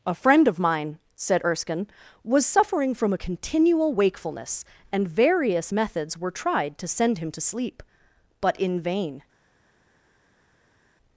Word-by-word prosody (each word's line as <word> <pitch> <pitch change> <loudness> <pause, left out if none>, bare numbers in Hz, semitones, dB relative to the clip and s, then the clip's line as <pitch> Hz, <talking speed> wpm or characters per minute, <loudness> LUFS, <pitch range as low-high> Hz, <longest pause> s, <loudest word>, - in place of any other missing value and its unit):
A 180 - -2
friend 275 - +6
of 210 -8 +2
mine," 160 -3 -1 0.2
said 185 -3 +1
Erskine," 170 +3 -2 0.3
was 265 +4 +4
suffering 370 - +3
from 220 -3 0
a 185 - -3
continual 315 - +1
wakefulness; 195 -2 -1 0.3
and 195 -1 -1
various 225 - +2
methods 175 -6 -2
were 185 +1 -5
tried 170 - -2
to 180 - -8
send 235 +2 +2
him 165 -1 -7
to 160 - -11
sleep, 235 +9 -2 0.6
but - - 0
in 180 -2 -1
vain. 170 -6 -5
195 Hz, 135 wpm, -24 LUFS, 170-255 Hz, 0.6 s, friend